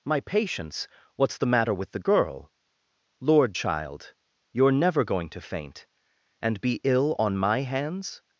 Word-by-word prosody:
My 155 +1 +1
patience! 180 - -3 0.3
what's - - +1
the - - -1
matter 115 -3 +3
with 95 0 -7
the - - -6
girl? 70 - +1 0.7
lord, 130 - +4
child, 75 -4 -4 0.4
you're 135 +2 +5
never 175 +6 +3
going 85 -4 -3
to - - -12
faint, 70 -3 -10 0.6
and 115 -3 -1
be 125 -3 -1
ill 135 +3 +3
on 105 -3 +1
my 105 +6 +2
hands?" 150 +8 -5
125 Hz, 150 wpm, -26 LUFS, 95-145 Hz, 0.7 s, you're